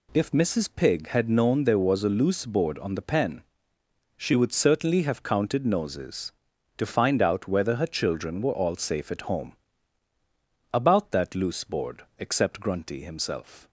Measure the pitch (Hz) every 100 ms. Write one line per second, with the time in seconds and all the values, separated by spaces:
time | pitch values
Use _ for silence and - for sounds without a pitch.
0 | _ 160 160 143 170 233 208 - 165 82
1 | 78 123 113 113 117 139 131 104 92 95
2 | 104 101 147 190 123 101 82 73 98 98
3 | - 156 104 - _ _ _ _ _ _
4 | _ _ - 127 120 - 147 151 165 180
5 | 143 123 - 104 104 139 127 92 76 69
6 | 65 - - _ _ _ _ - 107 -
7 | 127 135 90 90 - 98 101 117 165 -
8 | 104 82 82 90 131 - 87 85 - 76
9 | - 85 - 87 65 - _ _ _ _
10 | _ _ _ _ _ _ _ 123 135 202
11 | - 95 87 92 92 - - 78 62 62
12 | - _ - - 98 - 104 90 80 71
13 | 76 80 - 67 - - -